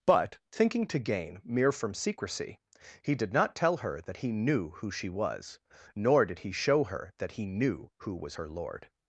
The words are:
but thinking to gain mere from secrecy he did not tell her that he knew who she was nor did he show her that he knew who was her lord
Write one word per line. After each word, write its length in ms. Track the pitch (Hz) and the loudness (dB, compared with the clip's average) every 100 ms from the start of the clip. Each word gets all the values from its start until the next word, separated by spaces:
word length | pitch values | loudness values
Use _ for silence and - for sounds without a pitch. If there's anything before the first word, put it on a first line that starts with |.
| - | 8
but 320 | 156 90 - _ | 6 4 -6 _
thinking 360 | - 220 233 226 | 2 2 2 -2
to 100 | 147 | -2
gain 420 | 113 101 85 90 | 0 -2 -2 -12
mere 280 | - 120 135 | -2 2 2
from 220 | 139 107 | 2 -4
secrecy 640 | 95 214 208 95 - - - _ _ - - | -2 -4 -4 -6 -6 -8 -10 _ _ -20 -8
he 100 | - | -2
did 200 | 143 107 | 0 2
not 220 | 127 208 | 2 2
tell 220 | - 170 175 | 2 0 2
her 240 | 101 76 | -4 -6
that 160 | - - | -8 -6
he 140 | 127 | -4
knew 400 | 107 120 139 80 | 0 2 2 -2
who 180 | - 104 | -6 -8
she 200 | - 95 | -6 -6
was 500 | 90 92 50 - - _ - - | -2 -2 -4 -10 -18 _ -20 -12
nor 300 | 104 110 143 | 0 4 6
did 140 | 98 87 | 4 0
he 120 | 101 | -6
show 320 | 87 - 147 | -2 2 4
her 280 | 107 78 95 _ | 2 -4 -10 _
that 140 | 92 | -8
he 120 | - | -4
knew 440 | 101 98 131 110 - _ | -4 0 0 0 -8 _
who 120 | - | -8
was 200 | 87 76 | -6 -8
her 160 | - 80 | -8 -8
lord 400 | 82 82 50 - _ | -6 -8 -10 -14 _